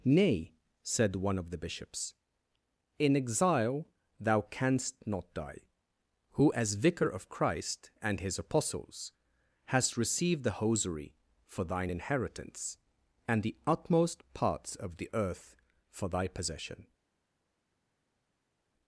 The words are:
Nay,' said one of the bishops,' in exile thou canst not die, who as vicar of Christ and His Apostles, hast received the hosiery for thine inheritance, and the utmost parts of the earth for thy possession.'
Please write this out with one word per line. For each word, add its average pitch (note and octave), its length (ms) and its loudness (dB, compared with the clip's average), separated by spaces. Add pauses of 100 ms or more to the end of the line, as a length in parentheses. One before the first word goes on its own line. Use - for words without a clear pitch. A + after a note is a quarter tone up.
Nay,' C3+ 500 4 (260)
said G#2 340 0
one F#2+ 220 0
of E2+ 140 -6
the E2+ 80 -6
bishops,' - 560 -8 (840)
in C#3 160 6
exile C3+ 720 2 (340)
thou G#2+ 220 4
canst - 540 0 (100)
not G2+ 300 -4
die, C#2+ 240 -8 (720)
who C#3+ 220 4
as A2+ 200 0
vicar D3+ 340 2
of - 220 -6
Christ - 640 -4 (100)
and G#2 180 0
His F#2+ 200 -4
Apostles, - 720 -4 (540)
hast - 320 2
received D3 460 0
the A2+ 140 0
hosiery G2 600 0 (280)
for - 200 -4
thine F2+ 260 -2
inheritance, - 880 -6 (500)
and A2 160 2
the A2 140 -2 (100)
utmost E3 560 2 (100)
parts - 440 -2
of F2+ 180 -10
the - 180 -8
earth G2+ 440 -4 (320)
for - 180 -6
thy F#2 220 -2
possession.' - 580 -8 (2000)